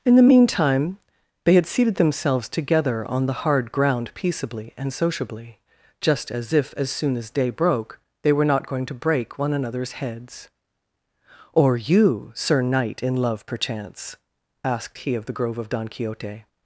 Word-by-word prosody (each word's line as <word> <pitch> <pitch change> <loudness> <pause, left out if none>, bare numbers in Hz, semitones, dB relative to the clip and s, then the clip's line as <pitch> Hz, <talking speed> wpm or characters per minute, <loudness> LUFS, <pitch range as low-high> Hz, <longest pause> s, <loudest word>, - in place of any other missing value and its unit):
In 245 -2 +7
the 255 - +10
meantime, 185 - +6 0.5
they 175 - +6
had 180 -3 +6
seated 230 +1 +1
themselves 140 - +1
together 145 -8 0
on 130 +1 -1
the 135 - -4
hard 135 -6 +1
ground 135 -4 0
peaceably 125 - -5
and 135 0 -5
sociably, 115 -8 -4 0.4
just - - 0
as 120 -1 -6
if, 145 -3 +2
as 140 -2 -3
soon 140 -1 -1
as 115 -2 -7
day 125 0 -1
broke, 155 -8 -1 0.2
they 150 - +5
were 150 +1 +2
not 140 -2 +1
going 130 -1 -4
to 140 - -8
break 135 -2 -2
one 145 +1 -1
another's 125 -2 -4
heads. 120 -2 -10 1.0
"Or 130 -3 +5
you, 175 - +3
sir 135 +3 +1
knight, 125 -3 -1
in 130 0 0
love 120 -4 -2
perchance?" 115 -3 -6 0.5
asked - - -4
he 130 - -4
of 110 -2 -5
the - - -6
Grove 120 -2 -4
of 115 -2 -8
Don 115 -3 -4
Quixote. 110 -2 -8
130 Hz, 170 wpm, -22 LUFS, 115-150 Hz, 1.0 s, the